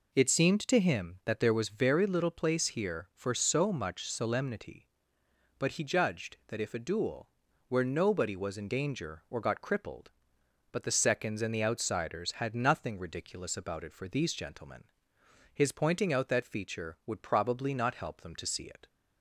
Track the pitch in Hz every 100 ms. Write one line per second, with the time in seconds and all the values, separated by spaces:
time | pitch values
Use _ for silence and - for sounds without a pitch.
0 | _ - 127 - 170 208 - 254 180 120
1 | 85 92 - 113 120 113 107 107 127 151
2 | 208 175 170 - 160 165 - 123 95 82
3 | - _ 127 120 - 151 202 160 92 -
4 | - - 113 120 135 110 - - _ _
5 | _ _ _ _ _ _ 135 - 143 180
6 | 151 87 - - - 107 107 120 120 214
7 | 127 71 - _ _ _ _ 127 127 143
8 | 196 185 110 95 98 101 101 127 143 127
9 | 78 80 _ 120 107 - - 202 - 62
10 | - _ _ _ _ _ _ 123 - -
11 | 120 107 113 107 110 110 110 117 - -
12 | 80 82 87 - 117 117 131 156 123 98
13 | 90 87 - 92 90 - 95 82 78 -
14 | 92 135 165 - 78 - 71 64 - _
15 | _ _ _ - - - 143 - 151 180
16 | 190 127 127 123 - 107 95 - 82 80
17 | - 87 - 110 107 123 135 135 120 -
18 | 82 - 82 80 - - - - - _
19 | _ _